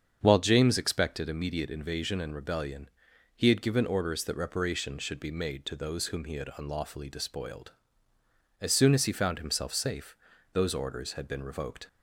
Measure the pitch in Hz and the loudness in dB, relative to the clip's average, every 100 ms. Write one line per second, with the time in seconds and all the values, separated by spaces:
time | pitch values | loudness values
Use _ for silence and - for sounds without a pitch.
0 | _ _ 107 101 92 117 127 107 - - | _ _ 8 8 8 6 6 4 0 0
1 | 87 - 80 80 90 85 76 78 76 82 | 0 -2 -6 -2 -2 -2 -4 -6 -4 -4
2 | 80 95 80 73 71 82 71 69 69 _ | -2 -4 -4 -6 -4 -4 -4 -8 -14 _
3 | _ _ _ _ 120 110 113 117 110 95 | _ _ _ _ 4 6 2 0 0 0
4 | 82 78 - - 85 92 90 87 - 71 | 0 -2 -4 -4 -4 -2 0 -2 -4 -6
5 | - 73 - 82 82 69 - 76 78 85 | -8 -6 -6 -4 -4 -6 -10 -8 -6 -4
6 | - 87 78 73 69 - 73 76 76 - | -4 -4 -6 -8 -8 -10 -6 -6 -6 -8
7 | 71 - - 71 65 - - _ _ _ | -10 -8 -8 -8 -8 -10 -16 _ _ _
8 | _ _ _ _ _ _ 92 - 135 135 | _ _ _ _ _ _ 0 6 6 6
9 | - - 95 82 80 - 67 - 139 71 | 2 0 0 -2 -4 -4 -4 -4 -4 -6
10 | - - _ - _ 92 92 78 67 64 | -12 -20 _ -20 _ -2 0 0 -4 -6
11 | 65 - 69 69 69 76 65 - - _ | -8 -10 -8 -8 -6 -6 -8 -8 -20 _